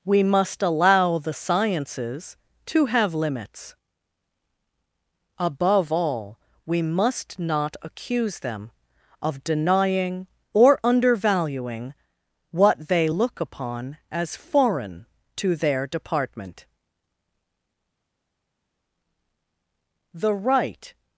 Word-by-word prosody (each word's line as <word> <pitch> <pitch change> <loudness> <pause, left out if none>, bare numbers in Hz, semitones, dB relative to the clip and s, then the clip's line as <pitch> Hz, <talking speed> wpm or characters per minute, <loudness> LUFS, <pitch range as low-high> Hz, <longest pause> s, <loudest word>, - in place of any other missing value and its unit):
We 200 +1 +4
must 195 0 +1
allow 180 0 +5
the 155 0 -5
sciences 150 - -3 0.3
to 315 -3 +3
have 225 -7 +2
limits; 145 -9 -5 1.6
above 175 +1 +1
all, 130 -11 -2 0.3
we 170 +1 -1
must 185 +11 -1
not 155 -4 -2
accuse 220 +5 -4
them 110 -3 -8 0.5
of 145 -3 -4
denying 185 +3 +1 0.3
or 255 +7 +8
undervaluing 180 - +1 0.6
what 175 -3 +3
they 165 -2 +2
look 200 +7 -1
upon 130 -2 -7
as 170 0 -4
foreign 190 - 0 0.3
to 185 -4 -1
their 145 -4 0
department. 130 - -6 3.5
The 210 +5 0
right 265 - -1
170 Hz, 85 wpm, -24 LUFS, 145-195 Hz, 3.5 s, or